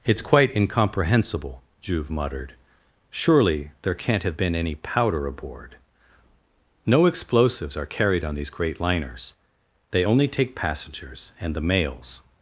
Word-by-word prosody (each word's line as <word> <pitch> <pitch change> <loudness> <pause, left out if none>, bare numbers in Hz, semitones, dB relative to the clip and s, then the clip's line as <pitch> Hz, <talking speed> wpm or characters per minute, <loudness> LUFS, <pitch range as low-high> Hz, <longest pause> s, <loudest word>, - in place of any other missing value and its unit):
"It's 110 -1 +1
quite 140 +1 +5
incomprehensible," 100 - +1 0.2
Juve 80 -4 -4
muttered; 70 -4 -6 0.6
"surely 75 -1 +3
there - - 0
can't - - -1
have 80 - -4
been 90 -3 0
any 85 -2 -3
powder 90 -3 -1
aboard? 70 - -11 1.1
No 140 +10 +6
explosives 125 - +2
are - - -5
carried 90 -4 0
on 75 -1 -5
these 75 0 -6
great 80 -2 -4
liners; 85 -5 -3 0.6
they 90 -1 +2
only 130 +8 +4
take 130 -2 -1
passengers 75 -3 -6
and 80 -3 -5
the 80 - -4
mails." 70 -8 -1
85 Hz, 135 wpm, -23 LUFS, 75-110 Hz, 1.1 s, No